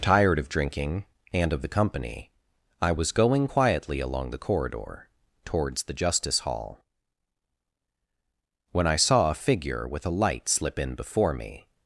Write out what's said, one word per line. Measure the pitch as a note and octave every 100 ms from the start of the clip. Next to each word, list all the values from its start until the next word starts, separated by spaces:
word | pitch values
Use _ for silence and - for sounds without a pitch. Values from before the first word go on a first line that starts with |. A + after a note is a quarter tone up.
Tired | - G2 G2 D#2
of | C#2+
drinking | D#2+ C#2+ - D2 F2+ - _ _
and | F2+ E2+
of | D2+
the | -
company, | G#2 G#2 C#2 A#1+ A1 - _ _ _ _ _
I | E2+
was | E2 E2
going | - A2+ C#3 C#3
quietly | - B2+ D#2 - C#2
along | C2 C2 B1+
the | B1
corridor | - F#2 B1+ A1 - - - _ _ _
towards | - E2 C#2 C2
the | -
justice | C#2 F2 - C#2+ -
hall | - A1+ G#1+ - _ _ _ _ _ _ _ _ _ _ _ _ _ _ _ _ _ _ _
when | F2 E2+
I | D#2
saw | - B2+ D#2+
a |
figure | D2 - A2 C#2+ A#1+ B1
with | D2
a | F2
light | F2 G#2 B1 -
slip | - D2+ -
in | C2
before | B1 - - F#2+
me. | C2 G#1+ - _ _